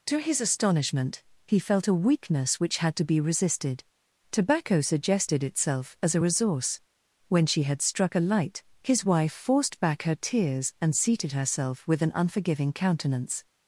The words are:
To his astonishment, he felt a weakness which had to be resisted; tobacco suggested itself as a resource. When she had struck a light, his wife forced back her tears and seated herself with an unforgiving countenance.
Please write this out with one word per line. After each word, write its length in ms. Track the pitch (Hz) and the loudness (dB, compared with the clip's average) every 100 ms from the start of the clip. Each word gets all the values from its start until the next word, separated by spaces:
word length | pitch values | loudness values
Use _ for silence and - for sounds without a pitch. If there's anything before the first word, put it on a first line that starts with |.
| - | -2
To 120 | 294 | -2
his 220 | 302 294 | -2 -2
astonishment, 800 | 214 - 208 165 135 139 131 - _ - _ | -2 0 2 2 2 -2 -2 -6 _ -20 _
he 120 | 202 | 0
felt 280 | - 196 196 | 2 0 2
a 60 | |
weakness 640 | 180 202 294 - 147 131 - | 2 2 0 0 -2 0 -2
which 180 | 170 - | -2 0
had 180 | 165 160 | -2 0
to 80 | |
be 140 | 160 156 | 0 2
resisted; 640 | 151 165 185 - 139 131 _ _ _ _ _ | 2 0 0 -2 -4 -6 _ _ _ _ _
tobacco 500 | - 190 311 - 175 | -2 2 0 2 0
suggested 640 | - 156 - 190 - 143 | 2 0 2 0 0 -2
itself 540 | 135 - - 131 131 - | -2 -2 -2 -2 -4 -2
as 120 | 165 | 0
a 60 | 170 | 2
resource. 640 | 175 170 226 143 - - _ _ _ _ _ | 2 2 0 0 -4 -8 _ _ _ _ _
When 180 | 175 | 2
she 180 | 160 165 | 2 0
had 180 | 143 143 | 0 -2
struck 340 | - - 185 | -4 -2 0
a 40 | 185 | 0
light, 440 | 175 214 - - _ - | 2 0 -2 -6 _ -10
his 220 | - 247 | -2 0
wife 280 | 196 165 156 | 2 2 2
forced 460 | - - 269 277 - | -2 0 0 0 -2
back 240 | 170 151 | -2 0
her 120 | 165 | -2
tears 580 | 160 - 247 160 135 135 _ | -4 -2 0 0 -2 -4 _
and 140 | 160 | 0
seated 380 | 147 - 233 151 | 0 0 0 -2
herself 540 | 135 135 - 131 127 - | -2 -2 -2 -4 -4 -2
with 140 | 160 | 0
an 100 | 160 | 0
unforgiving 580 | - 175 214 170 147 143 | 0 -2 0 -2 -2 -2
countenance. 680 | - 185 165 139 131 127 - _ _ | 0 0 0 0 -2 -4 -10 _ _